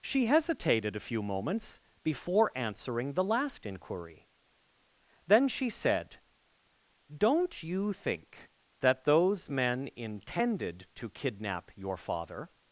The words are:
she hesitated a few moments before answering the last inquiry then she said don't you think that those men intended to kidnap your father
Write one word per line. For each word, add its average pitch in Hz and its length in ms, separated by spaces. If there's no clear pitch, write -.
she 269 240
hesitated 147 680
a 110 40
few 113 220
moments 101 580
before 180 520
answering 123 580
the 180 100
last 240 420
inquiry 90 600
then 247 200
she 247 220
said 98 480
don't 294 460
you 190 320
think - 600
that 131 240
those 175 460
men 127 460
intended 110 1000
to 113 140
kidnap 101 680
your 95 220
father 90 540